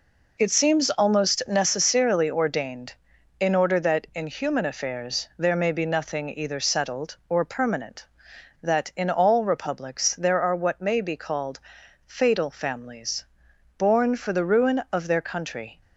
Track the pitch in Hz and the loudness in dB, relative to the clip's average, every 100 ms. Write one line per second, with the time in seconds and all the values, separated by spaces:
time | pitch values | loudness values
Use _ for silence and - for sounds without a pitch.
0 | _ _ _ - 214 - 294 311 269 - | _ _ _ -2 0 4 4 4 2 2
1 | 208 208 190 - - 196 185 202 180 247 | 4 4 2 -2 0 0 2 0 2 2
2 | 247 185 156 143 160 151 135 123 123 - | 2 2 2 2 0 0 -4 -10 -16 -18
3 | _ _ _ _ 190 185 185 185 165 156 | _ _ _ _ 2 4 4 4 2 0
4 | - 170 156 - 285 285 160 - 131 123 | -2 -8 -8 -4 -2 0 -2 -4 -6 -6
5 | 120 - - - 170 175 175 160 160 160 | -6 -6 -8 -2 0 2 0 0 0 -2
6 | 151 151 147 143 147 143 - 156 139 123 | -2 -8 -6 -8 -6 -4 -2 -2 -2 -6
7 | 156 - _ 175 165 - 247 160 117 - | -10 -14 _ -2 -2 -2 -2 -2 -6 -16
8 | - _ - - - _ 165 160 - - | -20 _ -20 -20 -20 _ 0 0 -2 -4
9 | 185 170 190 233 208 170 - 135 131 - | -2 4 4 4 2 -2 -2 -8 -10 -4
10 | - - 175 180 180 180 175 - 190 233 | -4 0 0 2 0 0 -2 -2 -2 0
11 | 175 156 - 147 139 135 - - - _ | -2 -8 -4 -4 -4 -10 -20 -20 -20 _
12 | _ - 254 208 151 - 143 123 123 120 | _ 0 2 2 -2 -4 -6 -6 -12 -12
13 | 113 - - _ _ _ _ _ 196 226 | -8 -8 -10 _ _ _ _ _ 2 4
14 | 240 247 - 180 175 220 254 262 - 180 | 2 0 -2 0 2 4 4 0 -2 -4
15 | 170 170 - 175 160 120 110 - _ | 0 -2 0 -8 -6 -10 -12 -18 _